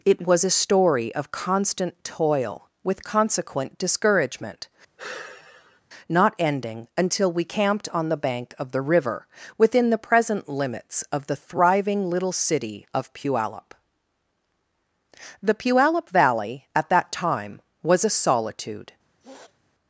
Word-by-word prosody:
It 195 -2 +3
was 180 -1 +4
a 190 - +1
story 180 - +3
of 145 -1 -6
constant 185 -2 -2
toil 150 -6 -2
with 190 +1 -3
consequent 195 -11 -1
discouragement, 200 +3 0 1.4
not 190 +6 +4
ending 120 -8 -3
until 180 +2 +2
we 170 0 -2
camped 205 +3 -1
on 165 -2 -3
the 160 - 0
bank 125 -4 -5
of 140 -3 -8
the 130 0 -2
river 165 +5 0 0.3
within 235 +2 +5
the 225 - +2
present 230 -3 +1
limits 140 -5 -5
of 145 -1 -4
the 145 - -2
thriving 195 +5 +1
little 180 +1 -2
city 120 - -2
of 130 - -4
Puyallup. 125 -7 -5 1.7
The 220 - +3
Puyallup 275 +9 +2
valley 125 - +2
at 155 - +1
that 180 -2 +3
time 135 - -4 0.2
was 180 +4 +4
a 220 - +3
solitude. 110 - -2
175 Hz, 125 wpm, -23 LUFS, 135-200 Hz, 1.7 s, within